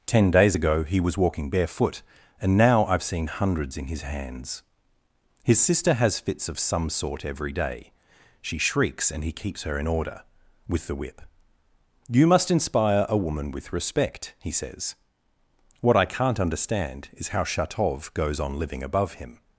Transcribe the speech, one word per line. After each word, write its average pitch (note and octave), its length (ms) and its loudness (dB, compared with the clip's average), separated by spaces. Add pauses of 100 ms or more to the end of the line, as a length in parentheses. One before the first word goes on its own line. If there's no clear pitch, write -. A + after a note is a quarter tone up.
Ten G#2 260 4
days F#2 240 6
ago D#2+ 300 2
he F#2 160 0
was F2 180 0
walking E2 320 0
barefoot, F#2 520 0 (400)
and F#2+ 160 4
now A2+ 280 6
I've F2+ 180 0
seen E2 240 -4
hundreds D#2+ 500 -2
in C2+ 80 -6
his C#2+ 160 -6
hands. C2+ 640 -10 (800)
His A#2 160 4
sister E3+ 340 2
has A#2 260 2
fits - 280 -6
of D2 120 -8
some E2 300 0
sort D2 360 -6
every C#2+ 260 -4
day, C#2 400 -4 (500)
she - 160 -8
shrieks F2+ 540 0
and D2+ 120 -4
he D#2+ 80 -2
'keeps - 320 -8
her D2 140 -2
in D2 100 0
order' D#2+ 360 -2 (440)
with E2+ 200 -2
the D2 80 -4
whip. C#2 260 -10 (840)
You B2+ 180 6
must F3+ 260 4
inspire G#2+ 560 2
a G#2+ 100 2
woman D2+ 340 -2
with C#2 220 -10
respect, - 680 -4
he - 120 -6
says. - 440 -8 (840)
What A#2 160 6
I F#2 80 6
can't B2+ 340 -2
understand D#2 760 -2
is - 160 -12
how F#2+ 140 -2
Shatov D#2 720 -4
goes D2+ 260 -2
on C#2+ 200 -4
living C#2+ 220 -6
above F2+ 320 -2
him. - 260 -14 (180)